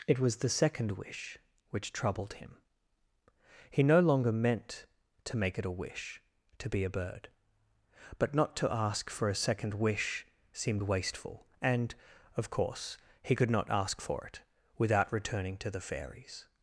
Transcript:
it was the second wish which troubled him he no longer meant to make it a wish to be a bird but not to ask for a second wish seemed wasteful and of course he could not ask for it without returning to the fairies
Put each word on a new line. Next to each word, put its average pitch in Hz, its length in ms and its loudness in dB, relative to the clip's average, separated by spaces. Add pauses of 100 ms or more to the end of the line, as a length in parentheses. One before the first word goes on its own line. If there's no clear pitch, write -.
it 131 120 4
was 127 180 2
the 127 120 0
second 117 440 2
wish - 440 -10 (320)
which - 240 -6
troubled 101 400 -2
him - 240 -16 (1120)
he - 140 4
no 151 160 8
longer 135 320 6
meant 113 540 0 (400)
to - 120 -4
make 95 200 2
it - 80 -4
a 92 60 -2
wish - 500 -8 (380)
to - 100 -6
be 98 140 0
a 92 60 0
bird 92 400 -6 (880)
but 147 160 2
not 151 220 2
to - 140 2
ask 107 380 0
for 110 200 0
a 98 60 2
second 107 380 -2
wish 104 520 0 (260)
seemed 104 320 -2
wasteful - 680 -4 (140)
and 120 320 2 (420)
of 113 140 -2
course - 480 -4 (240)
he - 140 2
could 117 160 2
not 110 180 2
ask 98 320 0
for - 240 -6
it - 160 -16 (360)
without 107 360 2
returning 95 440 -4
to - 120 -6
the 95 120 -6
fairies - 680 -10 (140)